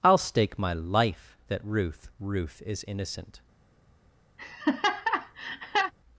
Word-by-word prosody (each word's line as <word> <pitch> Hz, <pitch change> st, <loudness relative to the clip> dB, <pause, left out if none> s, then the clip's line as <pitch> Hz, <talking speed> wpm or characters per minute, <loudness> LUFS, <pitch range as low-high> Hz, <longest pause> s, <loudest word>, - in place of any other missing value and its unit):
I'll 185 Hz, +1 st, +11 dB
stake 110 Hz, -, +2 dB
my 90 Hz, -3 st, 0 dB
life 95 Hz, +7 st, +1 dB
that -, -, -2 dB
Ruth 105 Hz, -7 st, -2 dB
Ruth 95 Hz, -5 st, -4 dB
is 105 Hz, -3 st, -4 dB
innocent." 100 Hz, -3 st, -7 dB
100 Hz, 85 wpm, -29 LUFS, 90-110 Hz, -, I'll